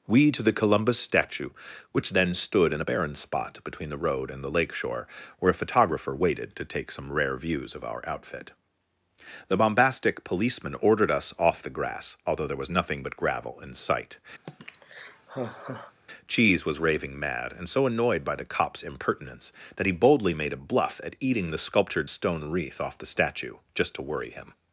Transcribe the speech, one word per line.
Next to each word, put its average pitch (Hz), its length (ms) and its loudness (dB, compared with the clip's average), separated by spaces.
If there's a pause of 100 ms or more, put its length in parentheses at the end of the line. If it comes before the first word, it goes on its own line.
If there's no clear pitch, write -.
We 143 240 8
to 127 100 -4
the 110 120 4
Columbus 107 460 4
Statue, - 520 -2 (400)
which - 180 0
then 92 240 4
stood 85 400 4
in 78 80 -2
a 78 40 -4
barren 78 320 -2
spot - 500 -6
between 76 240 -8
the 73 80 -6
road 69 340 -2
and 67 120 -10
the 69 80 -6
lake 80 220 0
shore, 60 360 -4 (320)
where 92 100 6
a - 100 -4
photographer 80 540 2
waited 76 400 0
to 82 100 -8
take 73 260 -6
some 69 200 -10
rare 71 260 0
views 69 380 -4
of 62 80 -10
our 58 240 -8
outfit. - 460 -10 (960)
The 95 80 4
bombastic 110 680 4
policeman 92 520 -2
ordered 101 360 4
us 71 260 -2
off 85 240 2
the 73 80 -10
grass, 64 460 -6 (100)
although 78 220 0
there 67 160 -4
was 67 60 -6
nothing 80 340 -2
but - 140 -10
gravel 67 420 -4
in 71 140 -14
sight. - 460 -4 (2000)
Cheese 98 380 4
was 78 160 -2
raving 73 360 0
mad 65 360 -6
and 87 160 -10
so 135 180 2
annoyed 113 380 2
by 73 100 -2
the 71 100 -8
cop's - 380 -2
impertinence 67 680 -6 (240)
that 95 100 -2
he 92 60 2
boldly 104 420 6
made 76 180 -2
a 67 80 -8
bluff 87 440 0
at - 160 -8
eating 113 300 0
the 78 80 -4
sculptured 90 520 0
stone 80 420 -2
wreath 82 300 -4
off - 180 -6
the - 80 -8
statue, 76 500 -2 (180)
just - 200 -2
to 73 80 -8
worry 67 280 -6
him. - 240 -16 (180)